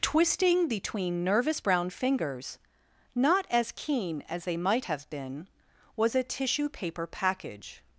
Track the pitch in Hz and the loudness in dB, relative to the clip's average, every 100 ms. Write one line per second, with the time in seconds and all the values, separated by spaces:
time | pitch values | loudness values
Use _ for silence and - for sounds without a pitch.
0 | - 302 339 - 359 349 330 214 - 214 | 2 4 2 4 4 4 2 0 -2 -2
1 | 180 175 180 208 254 311 208 180 180 - | -2 0 2 2 2 0 2 2 2 -2
2 | 254 269 151 131 - - _ _ _ _ | 0 0 0 -4 -10 -16 _ _ _ _
3 | _ 240 269 381 - 240 233 - - 277 | _ 0 4 4 2 0 0 -6 -2 -2
4 | 185 151 - 175 180 170 180 240 - 143 | 0 -4 -4 -6 -2 0 2 0 0 -6
5 | - 147 135 139 185 _ _ _ _ - | -4 -8 -6 -8 -12 _ _ _ _ 0
6 | 226 262 254 - 262 - 294 - 175 160 | 2 2 -2 -4 -2 0 -2 -4 -6 -6
7 | 165 - 190 190 139 104 - - _ | -8 -2 -2 -2 -10 -12 -16 -18 _